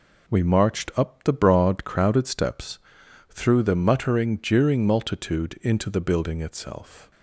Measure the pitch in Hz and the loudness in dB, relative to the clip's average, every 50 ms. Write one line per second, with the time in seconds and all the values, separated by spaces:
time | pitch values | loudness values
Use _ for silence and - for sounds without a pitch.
0 | _ _ _ _ _ _ 110 95 87 87 90 95 101 113 - - - - - - | _ _ _ _ _ _ 0 0 2 4 4 4 4 2 0 -4 -12 -6 -2 -2
1 | 131 - _ _ _ - 139 - 104 95 92 90 90 95 95 - - - - 90 | -2 -2 _ _ _ -2 0 4 4 6 6 6 4 2 0 -2 -8 -6 -2 0
2 | 92 104 110 131 127 - - - - 64 - - - - - - _ _ _ - | 0 2 0 0 -2 -2 -4 -4 -4 -4 -4 -10 -16 -16 -18 -20 _ _ _ -20
3 | - - - - _ _ - - - 123 120 123 110 104 92 87 87 104 127 131 | -20 -20 -20 -20 _ _ -16 -2 2 2 2 4 2 2 0 2 2 2 0 0
4 | - 135 120 117 117 117 110 104 - - 110 120 143 147 143 127 107 104 101 92 | 0 -2 -2 0 0 -2 -4 -4 -2 0 2 2 4 2 2 2 2 2 0 0
5 | - - 104 - - - 85 80 82 82 - - - 123 113 107 - 104 98 95 | -2 -6 -8 -8 -6 -4 -4 -4 -4 -6 -8 -6 -2 -2 -2 -2 -2 -4 -4 -4
6 | 85 95 87 85 80 80 80 82 80 78 - - - - - - - - - - | -2 0 -2 0 -2 -4 -6 -6 -8 -8 -10 -12 -14 -12 -14 -14 -16 -18 -20 -20
7 | - _ _ _ | -20 _ _ _